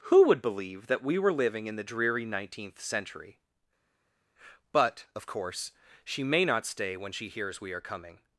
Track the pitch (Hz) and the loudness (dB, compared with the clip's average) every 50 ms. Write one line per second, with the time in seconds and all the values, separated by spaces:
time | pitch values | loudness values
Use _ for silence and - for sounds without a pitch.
0 | - - 339 392 381 294 175 127 110 117 101 98 98 92 95 95 110 - 131 - | 4 8 10 10 10 10 6 4 2 -2 -2 -2 -6 -8 -10 -12 -2 -2 -2 0
1 | 127 139 170 190 190 202 175 139 127 113 107 110 110 110 107 107 104 104 117 113 | 2 0 0 2 2 2 2 2 2 0 0 -2 -8 -6 -6 -8 -8 -6 -2 0
2 | 117 117 117 120 117 113 107 98 101 - - - 104 98 _ - - - - 107 | 0 2 0 0 -4 -4 -4 -6 -6 -8 -12 -12 -12 -14 _ -12 -8 -4 -4 -4
3 | 98 - - - 80 98 - _ _ _ _ _ _ _ _ _ _ _ _ _ | -4 -6 -14 -16 -16 -18 -20 _ _ _ _ _ _ _ _ _ _ _ _ _
4 | _ _ _ _ _ _ _ _ - - - _ _ _ - 151 127 117 - - | _ _ _ _ _ _ _ _ -20 -20 -20 _ _ _ 2 4 4 4 0 -8
5 | - _ _ 107 - - - 110 92 90 92 - - - _ _ _ - - - | -20 _ _ -14 -12 -8 -8 -6 -6 -6 -8 -8 -12 -12 _ _ _ -20 -20 -20
6 | _ - - 143 135 135 151 170 185 160 123 113 - - - - 104 95 92 92 | _ -10 -6 -4 -2 0 2 2 2 2 0 0 -2 -6 -6 -4 -4 -4 -4 -6
7 | 98 98 95 - 113 98 - 113 104 98 90 - 101 95 90 90 - - 107 92 | -8 -10 -8 -8 -10 -10 -8 -6 -6 -6 -8 -8 -10 -8 -8 -8 -8 -8 -10 -10
8 | 85 85 85 - _ _ _ | -10 -16 -20 -20 _ _ _